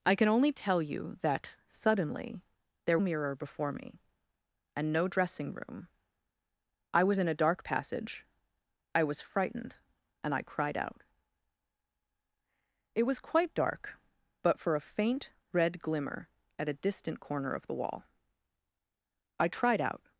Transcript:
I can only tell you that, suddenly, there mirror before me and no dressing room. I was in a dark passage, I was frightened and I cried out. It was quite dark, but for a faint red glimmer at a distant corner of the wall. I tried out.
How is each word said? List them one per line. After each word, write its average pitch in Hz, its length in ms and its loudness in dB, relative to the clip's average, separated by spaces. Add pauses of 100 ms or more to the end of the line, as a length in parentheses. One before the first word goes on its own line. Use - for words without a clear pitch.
I 190 120 4
can 214 120 4
only 247 240 4
tell 185 300 0
you - 400 -6
that, 143 300 0 (180)
suddenly, 180 720 -2 (440)
there 170 120 4
mirror 151 380 0
before 143 360 -4
me - 260 -12 (800)
and 156 160 0
no 170 160 2
dressing 180 440 -2
room. - 360 -12 (1040)
I 175 100 6
was 196 160 4
in 180 80 2
a 160 140 0
dark 165 240 4
passage, - 600 -4 (680)
I 165 80 6
was 147 180 -2
frightened - 540 -4 (480)
and 147 100 -2
I 131 100 0
cried - 340 -4
out. - 260 -6 (1900)
It 226 80 2
was 247 160 0
quite 330 360 0
dark, - 400 -2 (480)
but 170 180 4
for 160 160 0
a 151 100 -4
faint 240 440 -2 (200)
red 170 300 2
glimmer 156 480 -4 (280)
at 151 120 -2
a 147 120 -4
distant - 380 -4
corner 139 320 -4
of - 160 -4
the - 80 -4
wall. - 300 -6 (1300)
I 170 100 2
tried 226 320 2
out. - 220 -2 (180)